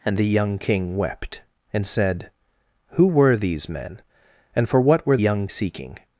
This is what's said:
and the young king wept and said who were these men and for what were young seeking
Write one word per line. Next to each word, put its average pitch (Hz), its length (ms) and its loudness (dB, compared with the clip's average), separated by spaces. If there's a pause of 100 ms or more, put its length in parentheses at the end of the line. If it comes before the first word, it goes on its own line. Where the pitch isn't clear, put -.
and 98 140 -2
the 104 100 2
young 104 300 0
king 92 400 -2
wept - 460 -6 (300)
and 104 120 -2
said 95 460 -2 (600)
who 175 140 4
were 143 300 4
these 90 320 -4
men 80 340 -10 (540)
and 117 140 0
for 131 100 4
what 143 260 2
were 139 120 4
young 104 320 0
seeking 69 480 -6 (220)